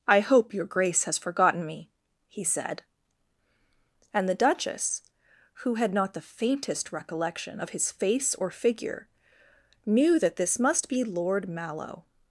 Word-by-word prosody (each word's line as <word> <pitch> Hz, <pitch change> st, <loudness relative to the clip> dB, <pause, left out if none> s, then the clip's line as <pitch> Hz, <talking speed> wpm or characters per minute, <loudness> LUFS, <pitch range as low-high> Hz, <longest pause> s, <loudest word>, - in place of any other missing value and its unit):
"I 200 Hz, 0 st, +8 dB
hope 240 Hz, +1 st, +4 dB
your 180 Hz, -4 st, -3 dB
grace 185 Hz, -1 st, +2 dB
has 160 Hz, -2 st, 0 dB
forgotten 175 Hz, -1 st, +2 dB
me," 155 Hz, 0 st, -12 dB, 0.4 s
he -, -, -10 dB
said; -, -, -1 dB, 1.3 s
and 205 Hz, -3 st, +1 dB
the 185 Hz, -, +1 dB
Duchess, 265 Hz, -, +1 dB, 0.6 s
who 250 Hz, -3 st, -1 dB
had 225 Hz, -3 st, 0 dB
not 195 Hz, -1 st, 0 dB
the 165 Hz, -, -9 dB
faintest 260 Hz, -, -3 dB
recollection 165 Hz, +1 st, -6 dB
of -, -, -8 dB
his -, -, 0 dB
face 245 Hz, +8 st, +1 dB
or 185 Hz, -1 st, -4 dB
figure, 240 Hz, -, -3 dB, 0.8 s
knew 280 Hz, +10 st, +5 dB
that 170 Hz, -, +1 dB
this 180 Hz, +5 st, +1 dB
must 295 Hz, +6 st, +3 dB
be 255 Hz, -2 st, 0 dB
Lord 195 Hz, -1 st, -2 dB
Mallow. 165 Hz, +2 st, -9 dB
195 Hz, 145 wpm, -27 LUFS, 175-245 Hz, 1.3 s, I